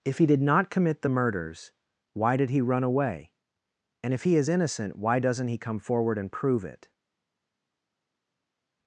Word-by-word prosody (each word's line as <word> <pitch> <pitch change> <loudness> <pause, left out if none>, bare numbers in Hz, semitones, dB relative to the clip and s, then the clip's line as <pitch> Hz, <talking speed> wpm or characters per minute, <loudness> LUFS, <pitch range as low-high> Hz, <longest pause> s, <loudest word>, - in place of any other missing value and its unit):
If 135 0 -3
he 165 - +6
did 145 -3 +4
not 145 +7 +4
commit 165 -5 0
the 140 - 0
murders, 105 -11 -2 0.4
why 115 +4 +1
did 135 -2 0
he 140 0 +2
run 125 +1 +1
away? 125 - -2 0.7
And 125 +2 -3
if 130 - -3
he 180 -2 +3
is 150 +2 +2
innocent, 155 - -1
why 115 +4 +1
doesn't 125 0 -1
he 120 -1 -4
come 110 -1 -6
forward 115 +1 -1
and 95 -2 -7
prove 125 -7 -1
it?" - - -15
125 Hz, 170 wpm, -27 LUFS, 115-140 Hz, 0.7 s, he